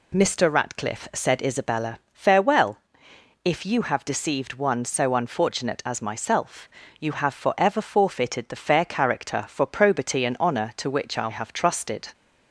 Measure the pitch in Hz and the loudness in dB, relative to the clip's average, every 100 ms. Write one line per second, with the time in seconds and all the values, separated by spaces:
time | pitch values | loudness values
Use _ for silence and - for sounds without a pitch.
0 | _ 185 196 - 170 147 - - 127 - | _ 2 2 4 2 2 0 -6 -6 -6
1 | - - - 131 139 127 - 113 113 113 | -10 -4 0 0 0 -2 -2 -2 -4 -10
2 | _ _ - 190 208 285 110 - _ _ | _ _ 4 6 6 4 2 -2 _ _
3 | - - _ _ 180 160 185 233 156 143 | -20 -20 _ _ -4 -4 -2 -2 0 -2
4 | - 135 - 139 123 123 139 120 120 - | -2 -4 -2 -4 -6 -4 -2 0 -2 0
5 | 135 123 120 - 170 - 120 - 123 120 | 2 2 -2 -2 -2 0 -6 -6 -6 -6
6 | 107 110 - 214 117 - - - - _ | -6 -6 0 0 -2 -14 -20 -20 -20 _
7 | 156 - 143 - - - 185 214 - 208 | -6 -2 -4 0 -2 2 2 2 0 2
8 | 196 - 123 - - - - 151 175 - | 2 0 -4 -4 -8 -10 2 2 2 0
9 | 131 110 - 113 - - 139 - 208 170 | 0 0 -2 -6 -6 -2 -2 4 4 4
10 | 131 135 123 123 175 127 110 - 143 135 | -2 -2 -2 0 0 0 -4 -4 -4 -2
11 | - - 113 110 113 - 170 - - 107 | -2 -4 -4 -6 -8 0 0 0 -6 -8
12 | - - _ _ _ | -10 -20 _ _ _